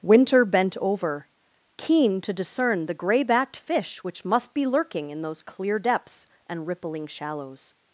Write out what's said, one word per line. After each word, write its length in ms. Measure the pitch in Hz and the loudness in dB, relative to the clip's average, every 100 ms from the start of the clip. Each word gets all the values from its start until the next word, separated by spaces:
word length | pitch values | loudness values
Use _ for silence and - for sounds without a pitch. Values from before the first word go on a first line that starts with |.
Winter 400 | 170 226 262 254 | 8 8 8 6
bent 300 | 220 185 185 - | 6 4 2 0
over, 460 | 190 202 170 147 - _ _ _ _ - | -2 -2 -2 -4 -10 _ _ _ _ -12
keen 440 | - 320 240 190 | 2 4 4 2
to 120 | 196 | -4
discern 540 | 190 185 - 247 196 160 | -4 -4 -2 0 0 -2
the 80 | |
gray 260 | 165 175 240 | -4 0 0
backed 340 | 262 233 269 | 2 0 0
fish 480 | - - 320 180 - | -8 -4 -4 -4 -10
which 220 | 180 - | -10 -8
must 260 | 180 233 - | -2 -2 0
be 140 | 294 | -4
lurking 460 | 262 269 320 175 147 | 0 0 -2 -6 -8
in 100 | 151 | -8
those 220 | 160 160 | -8 -8
clear 340 | - - 196 214 | -14 -8 -4 -2
depths 480 | 226 240 - - - _ - | 0 -2 -4 -16 -16 _ -10
and 180 | 170 160 | -8 -6
rippling 400 | 175 170 156 151 | -6 -6 -8 -8
shallows. 680 | - 151 151 135 135 - _ _ | -8 -8 -8 -10 -12 -14 _ _